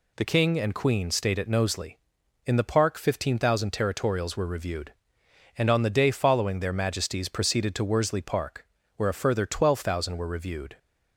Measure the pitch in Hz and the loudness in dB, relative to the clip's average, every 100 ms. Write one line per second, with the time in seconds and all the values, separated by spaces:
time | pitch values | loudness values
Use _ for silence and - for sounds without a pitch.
0 | _ - 113 165 165 165 107 - 135 110 | _ -6 0 2 4 2 -2 0 0 0
1 | 85 - 110 98 98 113 110 - 82 - | 0 0 0 0 0 2 2 -2 -10 -16
2 | _ _ _ _ - 120 113 156 156 - | _ _ _ _ 0 0 2 4 2 2
3 | - - 139 120 123 113 107 - 107 95 | -2 0 -2 2 2 2 -2 -2 -2 0
4 | 110 92 87 98 87 87 87 80 - _ | -2 0 -4 -4 -4 -4 -6 -6 -10 _
5 | _ _ _ _ _ - 113 117 113 104 | _ _ _ _ _ -2 2 4 4 4
6 | 139 - 139 127 98 95 92 95 95 92 | 2 4 2 4 2 -2 -2 0 -2 -2
7 | - 92 92 - 104 120 107 - 101 110 | -4 -4 -6 -2 0 0 -2 -2 0 0
8 | 110 101 - 101 71 - _ _ _ - | 0 -4 -2 -4 -4 -12 _ _ _ -2
9 | 104 - 135 113 101 - 151 139 - 87 | -2 0 0 0 -2 2 2 2 0 -2
10 | 87 87 85 85 90 80 67 - _ _ | -4 -6 -4 -6 -6 -8 -10 -16 _ _
11 | _ | _